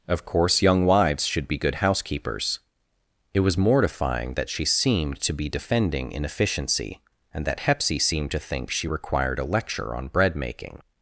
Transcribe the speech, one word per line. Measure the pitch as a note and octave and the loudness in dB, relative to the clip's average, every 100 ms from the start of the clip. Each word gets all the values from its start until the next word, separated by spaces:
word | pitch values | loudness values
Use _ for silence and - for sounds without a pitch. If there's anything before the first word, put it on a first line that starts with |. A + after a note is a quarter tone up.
| - | -2
Of | F2 | -2
course, | - F2 F2 - | 0 2 2 4
young | G2 F#2 | 4 6
wives | F2+ G2 E2+ C#2+ | 6 6 4 2
should | - - C#2 | -2 -2 -2
be | D2 | -2
good | D2 | -2
housekeepers. | C#2+ G2 G2 - C#2+ B1 G#1 - - _ _ _ _ _ _ _ | 0 0 0 -2 -6 -6 -6 -6 -6 _ _ _ _ _ _ _
It | G2 | 2
was | F#2+ F2+ | 2 4
mortifying | G2+ C3+ G2+ - C2+ A#1+ B1 | 4 4 2 0 -2 -2 -2
that | B1+ C2 | -4 -4
she | - | -2
seemed | - - C3+ G#2 D2 C#2 | 0 2 2 2 0 -2
to | - | -4
be | D2 D2 | -2 -2
defending | C#2 - A#2 G2 C#2 B1+ | -4 0 2 2 0 -4
inefficiency | G1+ D2 - G#2 - C#2 - A1 - _ _ _ | -4 -6 0 -2 0 -2 -2 -4 -10 _ _ _
and | D#2+ | -6
that | D2 - | -4 -2
Hepsy | - C#3+ - D2 | 0 0 0 0
seemed | - D#2 D2 | 0 -2 -2
to | D2+ | -4
think | - C#2 A1+ | -4 -8 -4
she | - D#2+ | -6 -4
required | D#2 - C2+ C2 C2 | -6 -2 0 0 -2
a | |
lecture | C2+ G#2+ - - G#1 | -2 -2 -2 -8 -6
on | A#1+ C2 | -6 -2
bread | - F#2+ D#2 | 2 2 2
making. | B1 - - - _ _ | -6 -8 -14 -16 _ _